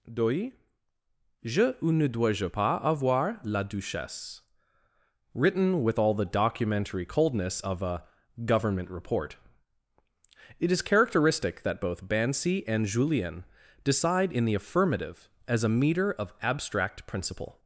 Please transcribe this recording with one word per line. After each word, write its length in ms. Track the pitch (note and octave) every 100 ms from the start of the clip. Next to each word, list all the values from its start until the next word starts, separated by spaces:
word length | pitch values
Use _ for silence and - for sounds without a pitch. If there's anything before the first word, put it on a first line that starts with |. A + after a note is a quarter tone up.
Dois 460 | - A#2 A2+ D3 B3 _ _ _ _ _ _ _ _ _
je 320 | A#2 C3 B3+ B3+
ou 100 | E3
ne 160 | D#3+ D3
dois 260 | A#2 A2+
je 140 | G2
pas 360 | F2+ G#2 G#2 E3+
avoir 580 | D3 D#3 C3 B2+ E3 A#3
la 180 | A2 G#2
duchesse?" 800 | G2+ G2+ - E2+ C2+ - - - _ _ _ _ _ _ _ _ _ A2
written 460 | D#3+ F#3 F#3+ F3+
with 160 | A2+ A#2
all 160 | G#2+
the 100 | G#2+
documentary 800 | F#2+ G2+ A2 - G#2+ G#2 G2+ F#2
coldness 560 | F2 - D#3+ A#2 F2+ -
of 220 | G2 F#2
a 200 | F#2 F2 - _ _ -
Government 440 | A#2 A2+ A2 F#2+ F2+
report. 480 | F2+ - G#2+ D2 - - _ _ _ _ _ _ _ _ - - -
It 120 | F3
is 120 | F3
characteristic 800 | - G3+ A#3+ E3+ D#3 D3+ F#2 -
that 180 | G2 E2+
both 280 | F2+ F2 F#2+
Bansi 560 | G#2+ A#2 C#3+ F3 F#3+ -
and 200 | A2 G#2+
Julien 580 | A2+ C#3+ C#3+ F2 D#2+ - - - -
decide 480 | - C3+ E3 F#3 F#3+
in 140 | B2 A#2
the 80 |
affirmative 760 | G2+ - F3 F#3+ G#2+ D#2 F2 _ _ -
as 160 | A#2+
a 60 | A2
meter 420 | A2+ D3 E3+ G3+
of 200 | - G2+ -
abstract 680 | A2+ C3+ - G2+ F#2 - -
principle. 480 | G2+ - - - -